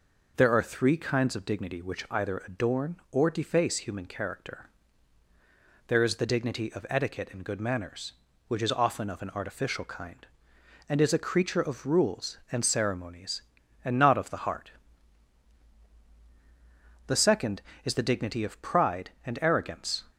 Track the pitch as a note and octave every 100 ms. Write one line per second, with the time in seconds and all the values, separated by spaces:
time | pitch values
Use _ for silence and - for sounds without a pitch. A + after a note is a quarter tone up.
0 | _ _ _ - B2 A#2 - - B2+ D#3+
1 | - C3+ C3 A2 F#2+ G#2 F#2+ F2 F2+ F2+
2 | - A2+ G2+ F#2 - F#2 A#2 B2+ D3 F3
3 | _ C3 D#3+ E3 D3 E3 F3 - - G2+
4 | F2 - G2+ - - - - _ _ _
5 | _ _ _ _ _ _ _ _ - A#2+
6 | A#2 G#2+ A#2+ A#2+ A#2 A2 A2 G2 - C3+
7 | C3+ - F#2+ G2 F#2 G2 A2 B2+ F2 -
8 | - _ _ _ _ A2 G#2+ - A#2 -
9 | G2+ F2+ G2 G2+ F#2 - C3+ - F#2 -
10 | F2 - - _ _ - - - - C#3+
11 | D3+ E3 - F3+ F3+ F3+ D3+ A#2+ C3 E3+
12 | B2 - - - - B2 A2 A#2+ G#2+ F#2
13 | F2 F2 G2 - _ _ _ _ C3 B2
14 | C#3+ A2 - G2 - - - - _ _
15 | _ _ _ _ _ _ - _ - -
16 | _ - - - - - - - - -
17 | - C3 - G#3+ A#2 G2 - - C3 -
18 | A#2 A#2+ A2+ A#2+ G#2+ - - F3 C#3 F2+
19 | F2+ _ - A#2+ D#3+ C#3+ - E2+ - -
20 | -